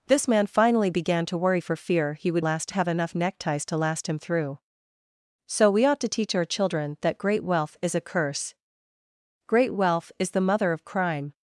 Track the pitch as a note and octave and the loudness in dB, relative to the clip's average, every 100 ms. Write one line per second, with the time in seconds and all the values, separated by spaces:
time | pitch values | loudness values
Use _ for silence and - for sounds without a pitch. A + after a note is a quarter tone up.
0 | - B3+ - A3 G3+ - A#3 A#3 G3 E3+ | 4 2 4 2 2 4 4 4 2 0
1 | D#3+ E3+ E3+ E3+ F#3 F3+ - D#3+ - E3+ | 0 0 0 -2 0 0 -2 -6 0 0
2 | D3 D3+ F3+ E3+ D#3+ D#3+ - G3 F3+ E3+ | 0 -2 -2 0 0 -2 -4 -2 -2 -2
3 | E3+ E3+ F3 _ E3+ D3 - D#3+ D#3+ D#3+ | -2 -2 -2 _ -4 -4 -4 -2 -2 -4
4 | - D#3 - E3+ C#3+ C#3+ _ _ _ _ | -6 -8 -2 -2 -2 -8 _ _ _ _
5 | _ _ _ _ - - G#3 G3+ C4+ C#4+ | _ _ _ _ -12 4 4 6 2 2
6 | A3+ - G#3+ F#3+ E3+ - F#3+ D#3+ D3 D3 | -2 -2 -2 -2 -2 -2 -2 -2 -4 -2
7 | E3+ D#3 G3 G#3+ F3 F3 D3+ - F3 E3+ | -4 -2 -2 -2 0 -2 -2 -6 -4 -4
8 | - F3+ D3 C#3+ - _ _ _ _ _ | -4 -2 -2 -4 -10 _ _ _ _ _
9 | _ _ _ _ - A3+ B3+ G3 F#3 E3+ | _ _ _ _ 0 2 2 0 0 0
10 | - - F#3 F#3+ F#3+ G#3 F#3 D#3+ - G3+ | -4 -6 -2 0 0 2 0 -2 -4 -4
11 | F3+ D3+ C#3+ _ _ | -2 -4 -8 _ _